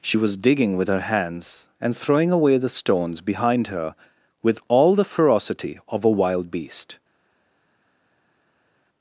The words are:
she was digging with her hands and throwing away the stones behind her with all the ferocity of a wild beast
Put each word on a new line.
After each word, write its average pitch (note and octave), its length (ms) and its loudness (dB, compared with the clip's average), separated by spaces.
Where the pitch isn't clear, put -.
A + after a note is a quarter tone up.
she - 160 -2
was G#2+ 220 0
digging A2+ 400 2
with F#2 100 0
her F#2+ 140 0
hands F2 680 -6
and A#2+ 140 -4
throwing D#3 360 0
away D3+ 260 4
the B2+ 120 -2
stones E2+ 520 -2
behind A2+ 460 -2
her E2 280 -8
with A2+ 180 0
all D3 260 6
the G3 100 2
ferocity - 720 0
of G#2+ 160 -6
a A2+ 40 6
wild F#2 420 0
beast - 480 -10